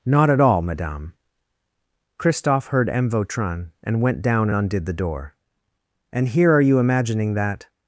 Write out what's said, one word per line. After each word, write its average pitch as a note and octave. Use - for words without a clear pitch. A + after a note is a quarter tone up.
"Not D3
at C#3
all, A2+
madame. D#2+
Christophe C#3+
heard B2+
M. B2
Vautrin, F#2+
and A2+
went A#2+
down A2+
undid G2+
the F#2
door. D#2+
And B2+
here E3
are D3+
you C3+
imagining A2+
that G2+